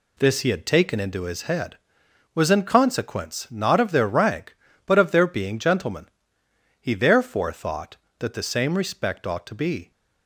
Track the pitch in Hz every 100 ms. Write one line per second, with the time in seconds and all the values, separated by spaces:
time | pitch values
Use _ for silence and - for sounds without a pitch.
0 | _ _ 135 135 127 92 - 160 180 107
1 | 98 92 90 87 - 170 - - _ _
2 | _ _ _ - 160 202 196 233 262 -
3 | - 104 80 - - 110 107 175 233 156
4 | 107 120 208 82 - _ _ _ - 190
5 | 190 170 175 - 95 110 165 185 123 87
6 | - _ _ _ _ _ _ _ - 101
7 | 127 240 247 107 85 - 90 76 78 -
8 | _ _ 117 - - 123 135 185 185 -
9 | 101 - 95 87 - 107 160 120 - _
10 | _ _